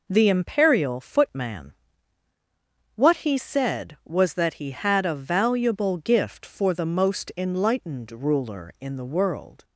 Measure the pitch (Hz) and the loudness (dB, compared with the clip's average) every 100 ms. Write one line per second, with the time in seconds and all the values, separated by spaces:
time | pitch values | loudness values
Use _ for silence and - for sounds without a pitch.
0 | _ 190 214 185 175 - 311 233 139 123 | _ 4 4 2 0 2 4 4 0 -4
1 | - - - 135 120 98 71 _ _ _ | -2 0 0 -2 -6 -8 -14 _ _ _
2 | _ _ _ _ _ _ _ _ _ - | _ _ _ _ _ _ _ _ _ 4
3 | 285 339 302 277 - 277 247 120 87 - | 4 4 0 -2 -2 -2 0 -2 -6 -14
4 | - 170 185 - 170 - 143 127 208 196 | -6 0 0 2 -2 -2 -10 -4 0 0
5 | 180 143 135 180 233 247 240 202 202 180 | 0 -4 -2 0 2 2 0 0 -2 -2
6 | 185 226 113 - - - 196 175 165 175 | 2 2 2 -8 -20 0 0 2 -2 0
7 | 190 196 - - 185 180 208 247 170 131 | 0 -2 -8 -6 -4 0 0 -2 -4 -8
8 | 226 113 143 147 120 98 85 _ 135 135 | -8 -4 0 0 0 -8 -12 _ -8 -8
9 | 127 160 196 117 - - _ | -4 -2 -2 -2 -10 -20 _